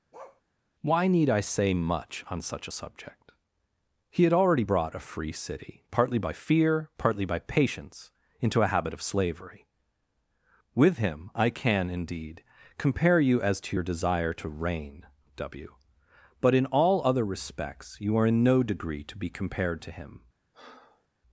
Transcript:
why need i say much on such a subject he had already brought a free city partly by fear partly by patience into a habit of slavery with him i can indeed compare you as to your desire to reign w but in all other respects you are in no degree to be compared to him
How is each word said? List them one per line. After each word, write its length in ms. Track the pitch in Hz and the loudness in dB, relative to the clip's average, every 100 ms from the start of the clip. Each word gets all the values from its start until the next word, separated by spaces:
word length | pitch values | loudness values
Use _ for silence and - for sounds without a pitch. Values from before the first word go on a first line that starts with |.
| _ - - _ _ _ _ _ | _ -20 -20 _ _ _ _ _
why 260 | 147 165 190 | 0 2 4
need 200 | 180 143 | 4 4
i 120 | 107 | 2
say 340 | - - 101 | 0 0 2
much 500 | 90 82 82 - - - | 2 0 -2 -4 -16 -8
on 100 | 87 | -8
such 260 | - - | -8 -10
a 40 | - | -10
subject 640 | - - - - _ _ _ _ _ _ _ _ _ _ | -12 -12 -14 -20 _ _ _ _ _ _ _ _ _ _
he 120 | - | 2
had 100 | 170 | 4
already 300 | 170 190 151 | 6 4 2
brought 340 | 98 95 80 | 2 0 0
a 40 | - | -8
free 340 | - - 80 | -10 -8 -6
city 520 | - - 76 - - _ | -8 -10 -10 -12 -20 _
partly 280 | - - 113 | 0 2 0
by 140 | 80 | -2
fear 580 | - - 160 160 156 156 - | -8 0 2 4 0 -4 -2
partly 280 | 117 101 | 0 0
by 140 | 95 85 | -2 -4
patience 720 | - - 131 - 73 - - _ _ _ | -2 0 0 -2 -14 -18 -20 _ _ _
into 220 | 113 117 | 0 2
a 40 | 101 | 2
habit 260 | 92 82 | 2 -2
of 80 | - | -6
slavery 680 | - 98 92 82 - - _ _ _ _ _ _ _ _ _ _ _ | -4 0 0 -2 -14 -20 _ _ _ _ _ _ _ _ _ _ _
with 240 | 117 160 165 | 4 4 4
him 320 | 104 80 92 | -2 -2 -10
i 160 | - 113 | 0 0
can 400 | - 123 101 90 | 2 0 2 0
indeed 520 | 87 87 85 78 80 _ _ - - | -4 -4 -6 -8 -14 _ _ -20 -2
compare 440 | 143 - 170 175 | -2 2 4 4
you 200 | 135 120 | 4 4
as 200 | 101 98 | 2 -2
to 160 | - | -2
your 80 | 95 | -4
desire 500 | 87 82 87 87 82 | -2 -2 0 0 -2
to 140 | 82 82 | -4 -8
reign 560 | 76 85 82 73 73 - _ _ - | -4 -4 -4 -8 -16 -20 _ _ -10
w 380 | 76 69 78 _ _ _ _ - _ _ | -10 -10 -16 _ _ _ _ -20 _ _
but 140 | 127 | 4
in 100 | 127 135 | 4 2
all 380 | 135 170 190 | 4 4 4
other 200 | 131 131 | 2 2
respects 720 | 107 92 - - 73 - - - | -2 -4 -8 -8 -8 -8 -18 -6
you 160 | 104 110 | 0 2
are 80 | |
in 180 | 110 113 | 4 4
no 200 | 123 131 | 4 4
degree 400 | 117 87 82 73 | 2 -2 -4 -6
to 140 | 71 - | -8 -10
be 120 | 90 | -10
compared 520 | - 92 - 90 80 | -6 -6 -2 -4 -4
to 80 | - | -10
him 320 | 80 73 - _ _ _ - - - _ _ _ _ _ | -14 -16 -18 _ _ _ -20 -20 -20 _ _ _ _ _